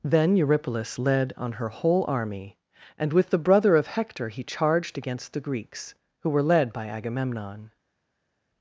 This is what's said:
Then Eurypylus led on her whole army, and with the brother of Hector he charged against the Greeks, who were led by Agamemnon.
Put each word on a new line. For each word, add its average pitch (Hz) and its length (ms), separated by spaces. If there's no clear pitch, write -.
Then 156 320
Eurypylus 139 640
led 131 380
on 120 180
her 110 140
whole 170 400
army, 104 500
and 151 140
with 180 180
the 180 80
brother 185 380
of 147 120
Hector - 420
he 117 140
charged 160 520
against 127 380
the 151 60
Greeks, 135 540
who 165 100
were 147 120
led 147 300
by 113 140
Agamemnon. 110 840